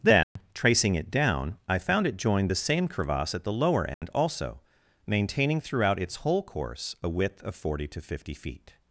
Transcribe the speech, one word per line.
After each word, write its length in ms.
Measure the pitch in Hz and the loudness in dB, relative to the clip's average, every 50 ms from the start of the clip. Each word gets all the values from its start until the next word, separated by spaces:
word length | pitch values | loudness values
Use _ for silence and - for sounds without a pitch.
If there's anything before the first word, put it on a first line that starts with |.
| - | 8
Then, 360 | 110 110 90 78 _ _ - _ _ _ | 8 8 8 6 _ _ -20 _ _ _
tracing 400 | - - 120 117 - - 104 92 | 2 4 4 4 6 4 2 2
it 160 | 80 80 - | 2 -2 0
down, 460 | - 135 147 131 85 67 65 78 107 - _ | 0 2 2 4 2 0 -2 -4 -6 -8 _
I 120 | - 92 92 | -2 -2 -2
found 280 | - - 180 208 202 | 0 0 0 0 0
it 100 | 156 92 | -2 -2
joined 340 | 92 - 113 101 98 98 92 | 0 0 2 2 4 2 2
the 60 | 95 | 0
same 320 | - - - 151 175 180 | -2 0 0 0 0 0
crevasse 480 | 175 - - 82 71 71 67 73 - - | -2 -2 -4 -2 -2 -2 -2 -2 -4 -6
at 100 | - - | -6 -4
the 80 | 104 | -4
lower 340 | 107 117 143 175 170 110 78 - | -2 0 0 2 2 2 0 -2
end 220 | - _ 82 - | -6 _ -10 -6
also, 480 | - 135 156 165 - - - 62 57 - _ _ _ _ _ _ _ _ _ | -2 -2 -2 -2 -2 -6 -8 -8 -8 -14 _ _ _ _ _ _ _ _ _
maintaining 540 | - 107 104 104 98 - 139 139 147 156 160 | -2 0 0 0 0 0 0 0 0 0 -2
throughout 400 | - - 143 127 107 98 98 92 | -4 -4 -2 0 2 2 2 0
its 160 | 92 85 - | -4 -6 -8
whole 260 | - - 147 175 196 | -6 -2 -2 -2 -2
course 520 | 196 - - 85 69 58 58 - - - - _ | -4 -6 -8 -8 -8 -8 -8 -10 -12 -12 -12 _
a 60 | - 87 | -6 -4
width 340 | 82 90 95 98 - - | 0 0 -2 -2 -2 -8
of 120 | - - - | -12 -12 -12
forty 320 | - - 80 76 73 73 | -6 -6 -4 -4 -4 -6
to 140 | 73 - - | -8 -8 -12
fifty 340 | - - - 71 - - 73 | -10 -8 -10 -10 -8 -12 -12
feet. 420 | - - 78 - - _ - - _ _ _ | -10 -10 -12 -12 -12 _ -20 -20 _ _ _